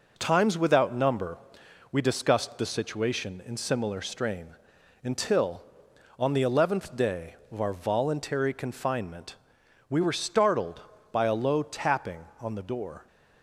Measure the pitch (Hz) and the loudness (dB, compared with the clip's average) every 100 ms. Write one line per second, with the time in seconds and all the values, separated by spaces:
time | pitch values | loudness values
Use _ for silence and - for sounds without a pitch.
0 | _ _ - 165 214 165 160 147 113 120 | _ _ 2 4 4 4 6 6 4 2
1 | 135 117 90 85 - - - - - 139 | 2 2 -4 -8 -16 -20 -20 -20 -2 2
2 | 131 - - 120 - - 113 - - 107 | 2 2 4 2 2 -6 -4 -4 -4 -2
3 | 117 123 101 92 120 117 - 127 110 95 | -2 -2 -6 -10 -10 -8 -2 -2 0 -4
4 | - - 117 92 82 82 _ _ _ _ | -8 -4 -4 -4 -10 -20 _ _ _ _
5 | 123 127 - 196 98 90 - - - _ | -6 -4 2 2 2 -4 -18 -20 -20 _
6 | - - 131 139 127 131 175 196 - 123 | -20 -2 0 2 4 4 2 0 -4 -2
7 | 117 90 82 - - 107 101 92 107 110 | 0 0 -10 -18 -14 -4 -4 -2 0 0
8 | 139 151 - 139 135 131 127 - 135 127 | 0 -2 -4 -2 -2 -2 -8 -4 -2 -2
9 | 90 85 85 - _ _ _ _ _ 143 | -6 -10 -16 -20 _ _ _ _ _ 0
10 | 180 - - 220 208 160 85 85 - - | 0 -2 0 2 4 2 -2 -8 -20 -20
11 | _ 113 113 110 131 151 147 - 156 135 | _ 0 2 2 2 0 -2 -4 0 0
12 | 107 85 82 - 113 104 92 123 95 73 | -4 -12 -16 -10 -8 -8 -6 -6 -6 -12
13 | - _ _ _ | -20 _ _ _